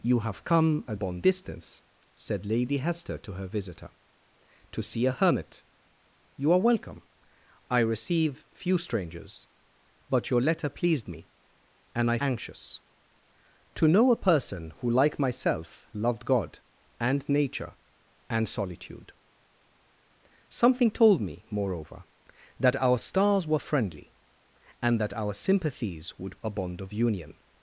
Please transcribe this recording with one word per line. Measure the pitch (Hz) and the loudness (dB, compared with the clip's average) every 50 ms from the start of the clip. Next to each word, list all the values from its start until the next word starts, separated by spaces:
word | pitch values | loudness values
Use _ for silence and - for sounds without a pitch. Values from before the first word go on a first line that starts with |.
| - | 2
"You | 120 123 117 | 2 2 2
have | 104 113 101 - - | 2 -2 -6 -6 0
come | - 170 165 160 160 151 147 - | 2 4 4 6 4 2 0 -2
a | - 110 | -4 -4
bond | 101 104 92 90 90 | -4 -2 -4 -4 2
distance," | - 185 185 - - - 82 85 - - - - _ _ _ _ _ _ _ | 2 2 2 2 -6 -8 -10 -10 -10 -12 -12 -14 _ _ _ _ _ _ _
said | - - - 107 95 92 | -10 -4 -4 -4 -4 -2
Lady | 101 110 120 123 127 139 | 0 0 0 0 0 -2
Hester | 135 127 165 165 - - - 80 76 | -2 -2 -2 -4 -4 -4 -6 -8 -8
to | - - | -8 -10
her | 90 95 98 | -8 -8 -8
visitor, | 92 101 107 95 92 82 - 87 82 _ _ _ _ _ _ _ _ _ _ _ _ _ _ - _ | -4 -4 -4 -4 -4 -10 -12 -14 -16 _ _ _ _ _ _ _ _ _ _ _ _ _ _ -20 _
"to | - - | -6 -2
see | 110 - - 113 120 | -2 -2 0 0 0
a | 127 | 0
hermit; | 127 - 190 180 143 98 80 _ - - _ _ _ _ _ _ _ _ _ _ _ _ _ _ _ | 2 2 2 4 4 2 -2 _ -16 -20 _ _ _ _ _ _ _ _ _ _ _ _ _ _ _
you | - 135 151 | -2 2 2
are | 175 185 | 2 4
welcome, | 190 233 240 - - 98 87 - _ _ _ _ _ _ _ _ _ _ _ _ _ _ | 4 2 2 0 -2 -10 -14 -14 _ _ _ _ _ _ _ _ _ _ _ _ _ _
I | 127 123 | 2 2
receive | 117 113 113 - - - 175 165 160 151 131 - _ _ | 2 2 0 -2 -2 0 2 2 2 0 -2 -6 _ _
few | _ - - 170 185 170 | _ -6 -2 0 0 0
strangers, | - - - 104 90 85 82 82 82 87 - - - _ _ _ _ _ _ _ _ _ _ _ _ _ | 0 -2 -2 -2 -2 -4 -8 -12 -12 -12 -12 -14 -14 _ _ _ _ _ _ _ _ _ _ _ _ _
but | 135 123 117 - | -2 0 0 2
your | 127 120 | 0 2
letter | 123 156 165 160 - 139 | 2 2 0 -2 -4 -6
pleased | - - - 175 165 131 - - | -4 -2 0 2 2 0 -2 -8
me, | 82 78 - _ _ _ _ _ _ _ _ _ _ _ _ _ | -10 -10 -12 _ _ _ _ _ _ _ _ _ _ _ _ _
and | _ 120 117 117 | _ 0 2 2
I | 117 117 | 2 0
anxious | 143 139 127 110 - - - - - - - - _ _ _ _ _ _ _ _ _ _ _ _ _ _ _ _ _ _ _ | 0 -2 -2 -2 -6 -10 -10 -10 -8 -8 -10 -10 _ _ _ _ _ _ _ _ _ _ _ _ _ _ _ _ _ _ _
to | - 165 156 | 2 4 4
know | 165 202 247 262 | 6 6 6 4
a | 233 - | 4 4
person | - 190 170 143 - - 98 87 82 80 - | 4 2 2 2 2 -2 -8 -8 -8 -10 -10
who, | - - 120 | -4 -2 0
like | 117 123 139 151 151 | 2 4 2 2 2
myself, | - 139 131 123 - - 175 131 82 82 - - - - _ | 0 -2 0 0 0 0 0 -2 -2 -6 -12 -16 -20 -20 _
loved | - 104 107 120 120 117 - | -6 -2 0 0 -2 -2 0
God, | - 131 117 87 - - - _ _ _ _ _ _ _ _ | 2 2 2 2 -2 -10 -20 _ _ _ _ _ _ _ _
and | 117 123 135 143 - | -2 0 0 0 0
nature, | - 143 147 147 127 - - 85 - - _ _ _ _ _ _ _ _ _ _ _ | 0 2 2 2 0 -2 -8 -8 -10 -12 _ _ _ _ _ _ _ _ _ _ _
and | 117 113 113 | 0 0 2
solitude. | - - - 101 92 87 - - - 80 - - - _ _ _ _ _ _ _ _ _ _ _ _ _ _ _ _ _ _ _ _ _ _ _ _ _ _ _ _ | 2 0 -2 -2 -4 -6 -10 -12 -14 -14 -14 -16 -20 _ _ _ _ _ _ _ _ _ _ _ _ _ _ _ _ _ _ _ _ _ _ _ _ _ _ _ _
Something | - - - 262 254 254 247 220 | 0 4 4 4 4 4 2 0
told | - - 233 220 196 135 | 4 6 6 6 6 4
me, | 104 85 73 - _ _ | 0 -4 -6 -10 _ _
moreover, | 104 104 101 98 90 82 - - - - - _ _ _ _ - _ _ - - _ - | -2 -2 -2 -2 -2 -4 -6 -10 -14 -18 -18 _ _ _ _ -20 _ _ -20 -20 _ 2
that | 120 127 127 | 2 2 4
our | - 131 127 127 117 | 4 2 2 2 2
stars | - - - 185 202 208 202 196 165 | 0 0 2 2 4 4 2 2 2
were | 151 151 147 - | 0 -2 -2 0
friendly, | - - 139 113 92 78 73 - _ _ _ _ _ _ _ _ _ _ _ _ - - _ - | 0 2 2 2 0 -4 -10 -18 _ _ _ _ _ _ _ _ _ _ _ _ -20 -10 _ 0
and | 120 120 107 | 0 2 2
that | 107 104 - | 0 -2 -2
our | 110 107 104 98 | -4 -4 -4 -2
sympathies | - - - 190 190 - 151 - - 113 101 87 80 80 - - - | 0 2 2 2 2 2 -2 -4 -2 -4 -4 -4 -6 -8 -10 -8 -8
would | 92 95 - _ | -10 -10 -10 _
a | - 110 | -8 -6
bond | 104 104 92 90 90 87 | -4 -4 -4 -4 -6 -8
of | 98 95 | -8 -8
union. | 101 107 117 120 107 92 78 78 80 _ _ _ _ _ | -2 0 0 0 0 -2 -4 -10 -16 _ _ _ _ _